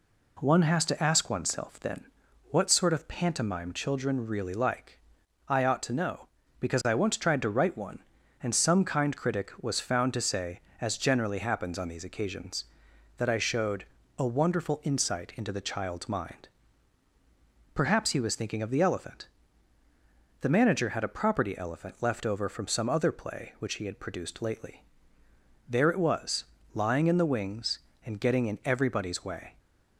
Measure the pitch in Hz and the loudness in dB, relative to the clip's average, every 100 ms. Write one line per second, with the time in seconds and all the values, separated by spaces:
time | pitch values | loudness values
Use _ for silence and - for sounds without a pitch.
0 | _ _ _ - 135 170 156 170 - 143 | _ _ _ -2 4 6 6 4 0 0
1 | 147 160 - 98 78 - - - - - | 2 2 0 -4 -2 -4 -8 -8 -8 -8
2 | - _ _ _ _ 156 190 - 180 160 | -14 _ _ _ _ 0 4 4 4 0
3 | - - 175 156 110 90 87 - - 139 | -4 -2 -2 0 -2 -2 -6 -6 -2 -2
4 | 135 135 113 104 92 98 123 - - - | 0 -2 -2 -2 -2 0 0 -2 -12 -20
5 | _ _ _ _ - 135 127 123 - 123 | _ _ _ _ 0 2 2 0 -2 -2
6 | 175 - - _ _ _ 127 131 120 113 | -2 -6 -16 _ _ _ 0 2 2 4
7 | 214 - 170 143 117 107 175 - 98 - | 2 2 2 2 2 2 2 0 -10 -12
8 | - _ _ _ 123 - - 185 185 151 | -18 _ _ _ -2 2 4 4 4 2
9 | 147 135 120 101 95 - 117 - - 127 | 0 0 -2 -2 -6 -6 -4 -4 0 2
10 | 127 120 - 95 87 87 _ - 117 - | 2 0 -2 -2 -4 -10 _ -6 -4 0
11 | 139 127 110 101 117 110 90 90 87 82 | 2 2 2 -2 -2 -2 -2 -4 -6 -8
12 | 90 - 101 92 90 - - _ - - | -12 -6 -6 -6 -8 -10 -12 _ -20 -20
13 | - - 120 113 - 117 107 101 - _ | -20 -2 0 2 0 0 0 -2 -8 _
14 | _ - 127 123 170 175 - 147 156 135 | _ -2 0 2 2 2 -2 -2 0 0
15 | - 87 87 - 107 98 - - 95 87 | 0 -2 -6 -8 -4 -4 -6 -4 -4 -6
16 | - 98 82 - - _ _ _ _ _ | -4 -4 -4 -14 -20 _ _ _ _ _
17 | _ _ _ _ _ _ _ - 135 220 | _ _ _ _ _ _ _ 0 2 2
18 | - 147 113 - 113 110 110 135 185 117 | 2 0 -2 -2 -4 -4 -2 2 2 2
19 | - - - _ _ _ _ _ _ _ | -6 -18 -20 _ _ _ _ _ _ _
20 | _ _ _ _ 135 175 247 139 117 117 | _ _ _ _ 2 6 6 4 0 -2
21 | 110 - 214 208 107 92 87 82 98 - | -4 0 0 2 0 -2 -8 -8 -12 -2
22 | 120 110 113 101 98 - 101 - 113 156 | -2 0 -2 -2 -2 -4 -4 -2 0 2
23 | 160 - - - - - 107 - 101 95 | 0 -2 -10 -10 -12 -10 -8 -6 -8 -6
24 | - 95 82 - 113 110 - - _ _ | -8 -8 -10 -6 -6 -6 -10 -18 _ _
25 | _ _ _ _ _ _ - 120 151 180 | _ _ _ _ _ _ -2 2 4 4
26 | 160 110 - - - _ - 107 107 131 | 0 0 -2 -6 -8 _ -10 -2 0 2
27 | 165 175 165 123 98 107 - - _ _ | 4 4 2 0 -4 -6 -6 -6 _ _
28 | - 104 123 127 117 104 143 127 135 110 | -10 0 2 2 0 -2 -2 2 2 0
29 | 92 87 98 82 - _ _ _ _ | -4 -6 -6 -10 -12 _ _ _ _